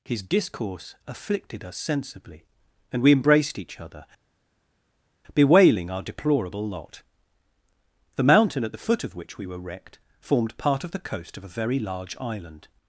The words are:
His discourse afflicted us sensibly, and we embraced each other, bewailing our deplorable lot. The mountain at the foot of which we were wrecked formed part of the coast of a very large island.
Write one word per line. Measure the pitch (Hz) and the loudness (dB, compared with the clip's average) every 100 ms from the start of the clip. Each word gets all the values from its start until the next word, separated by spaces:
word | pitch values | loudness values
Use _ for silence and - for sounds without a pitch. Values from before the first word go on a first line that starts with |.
His | - 113 | -6 -6
discourse | 95 202 - - 107 92 - - - | 0 -2 -2 -6 -6 -6 -14 -18 -16
afflicted | 117 - 202 _ 104 | -14 -6 -6 _ -14
us | 92 - | -12 -10
sensibly, | - 143 139 95 - 78 _ _ _ _ _ | -4 -4 -4 -16 -18 -20 _ _ _ _ _
and | 123 | 4
we | 135 | 6
embraced | 139 143 151 147 - | 6 6 4 4 -8
each | 87 - | -12 -14
other, | 82 78 - _ _ _ _ _ _ _ _ _ _ _ - | -14 -16 -20 _ _ _ _ _ _ _ _ _ _ _ -4
bewailing | - 139 180 185 104 85 | 2 6 8 8 6 -2
our | 92 | -6
deplorable | 95 - 151 139 90 104 107 | -8 -4 0 0 0 -6 -6
lot. | 90 - - _ _ _ _ _ _ _ _ _ _ _ | -8 -12 -20 _ _ _ _ _ _ _ _ _ _ _
The | - | 0
mountain | 127 175 214 139 | 6 6 4 0
at | 113 | -6
the | - | -6
foot | - 233 | -2 -2
of | 110 87 | -2 -10
which | 82 - | -12 -10
we | 95 | -8
were | 90 | -8
wrecked | 90 90 - - _ _ | -8 -12 -14 -20 _ _
formed | - 127 113 - | 0 0 0 -2
part | 143 139 | -2 -2
of | 165 | -4
the | - | -10
coast | - 95 85 - | -8 -10 -10 -14
of | |
a | 95 | -10
very | 117 113 131 | -6 -2 -2
large | 101 92 92 - | -4 -8 -10 -10
island. | 123 107 82 78 - _ | -8 -8 -10 -18 -20 _